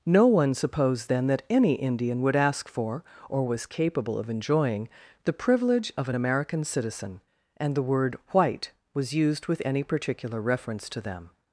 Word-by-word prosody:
No 190 Hz, +7 st, +8 dB
one 165 Hz, -, +6 dB
supposed 130 Hz, -2 st, 0 dB
then 130 Hz, 0 st, +1 dB
that 135 Hz, -1 st, +1 dB
any 245 Hz, -1 st, +5 dB
Indian 120 Hz, -2 st, -2 dB
would 135 Hz, +1 st, +3 dB
ask 145 Hz, 0 st, +2 dB
for, 120 Hz, +6 st, -5 dB, 0.2 s
or 135 Hz, -1 st, -1 dB
was 120 Hz, -1 st, -3 dB
capable 145 Hz, -9 st, -2 dB
of 110 Hz, +4 st, -6 dB
enjoying, 115 Hz, -1 st, 0 dB, 0.4 s
the 165 Hz, -, +1 dB
privilege 245 Hz, +4 st, +2 dB
of 135 Hz, -, -3 dB
an 130 Hz, -, -1 dB
American 135 Hz, +6 st, 0 dB
citizen, 110 Hz, -9 st, -5 dB, 0.4 s
and 145 Hz, -1 st, -2 dB
the 140 Hz, -, +1 dB
word 130 Hz, -1 st, 0 dB
white 185 Hz, -4 st, +2 dB, 0.2 s
was 140 Hz, -1 st, -2 dB
used 150 Hz, -2 st, +1 dB
with 170 Hz, -1 st, -1 dB
any 135 Hz, +1 st, 0 dB
particular 130 Hz, -7 st, -4 dB
reference 115 Hz, -2 st, -3 dB
to 115 Hz, -, -6 dB
them. 90 Hz, -5 st, -10 dB
135 Hz, 170 wpm, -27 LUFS, 120-150 Hz, 0.4 s, No